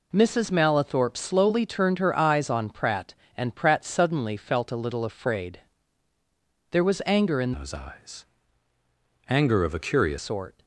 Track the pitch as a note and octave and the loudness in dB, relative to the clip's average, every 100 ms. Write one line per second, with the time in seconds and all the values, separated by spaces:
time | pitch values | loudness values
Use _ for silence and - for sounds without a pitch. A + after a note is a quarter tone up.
0 | _ F#3 A3+ A#3+ G#3+ F3+ D#3 D3 C#3+ C3+ | _ 2 2 2 -2 2 2 2 0 0
1 | A#2+ - - F#3 G3+ A3 A3+ - F#3 F#3 | 0 -2 -2 2 4 2 -2 0 0 2
2 | F#3 D3+ D#3 D3 C#3 A#2 G#2+ - B2 G2 | 0 2 2 2 0 -2 -4 -4 -2 -2
3 | - - _ - B2 - D#3+ D3+ - - | -6 -20 _ -8 -6 0 2 2 0 0
4 | F3 D#3+ A2 G#2 - B2+ A#2 A#2 A#2 A#2 | 0 0 -4 -6 -2 -4 -2 -6 -4 -4
5 | A2+ - B2+ G#2+ F2+ F2+ _ _ _ _ | -6 -4 -4 -4 -6 -14 _ _ _ _
6 | _ _ _ _ _ _ _ E3+ F#3 F#3+ | _ _ _ _ _ _ _ 0 0 0
7 | - G3+ G3+ C#3 B2+ B2 C#2 C#2 C2+ - | 0 2 2 0 -2 -4 -8 -12 -12 -18
8 | - - _ _ _ _ _ _ _ _ | -20 -20 _ _ _ _ _ _ _ _
9 | _ _ - C3 D3 G#2+ E2 D#2+ - C#3+ | _ _ -2 2 4 2 2 -2 -2 2
10 | E2+ C#2+ - G#2 F#2 _ | 2 -2 -6 -8 -8 _